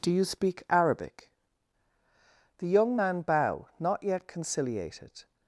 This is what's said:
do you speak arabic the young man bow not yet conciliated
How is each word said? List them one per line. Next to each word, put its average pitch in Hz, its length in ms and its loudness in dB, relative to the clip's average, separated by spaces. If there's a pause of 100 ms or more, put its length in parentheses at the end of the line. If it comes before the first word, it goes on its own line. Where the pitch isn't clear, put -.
do - 80 0
you 180 160 2
speak - 440 -2
arabic 170 640 2 (1300)
the 175 100 -8
young 220 300 4
man 185 260 0
bow 147 460 0 (120)
not 180 240 -2
yet 185 260 -4
conciliated 123 960 -8 (220)